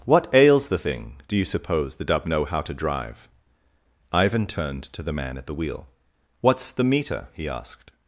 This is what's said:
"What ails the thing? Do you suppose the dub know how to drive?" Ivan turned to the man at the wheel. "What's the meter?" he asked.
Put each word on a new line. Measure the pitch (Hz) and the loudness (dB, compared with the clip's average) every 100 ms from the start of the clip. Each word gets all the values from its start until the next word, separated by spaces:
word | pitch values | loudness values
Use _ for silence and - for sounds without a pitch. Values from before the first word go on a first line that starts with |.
"What | 117 165 - | 4 2 6
ails | 131 143 143 - | 6 8 6 2
the | 87 | -2
thing? | 82 62 55 60 - | -2 -6 -10 -18 -2
Do | 101 | 0
you | |
suppose | 90 - - 82 69 - | 0 -4 0 0 0 -6
the | |
dub | 78 78 82 | 0 0 2
know | 78 | -2
how | 71 80 | 0 -4
to | 76 | -6
drive?" | 71 76 69 57 57 - _ _ _ _ _ _ _ _ | -4 -4 -4 -8 -14 -20 _ _ _ _ _ _ _ _
Ivan | 87 98 113 104 | 2 2 0 -4
turned | - 76 69 | -4 -6 -6
to | - - | -12 -10
the | 78 | -6
man | 76 67 65 | -6 -6 -8
at | 64 | -10
the | |
wheel. | 76 78 60 - _ _ _ _ _ | -6 -6 -6 -14 _ _ _ _ _
"What's | 123 127 - | 2 2 -4
the | - | -2
meter?" | 127 139 139 62 - | 0 0 -2 -6 -8
he | - 76 | -10 -8
asked. | 62 - - - _ | -8 -12 -20 -20 _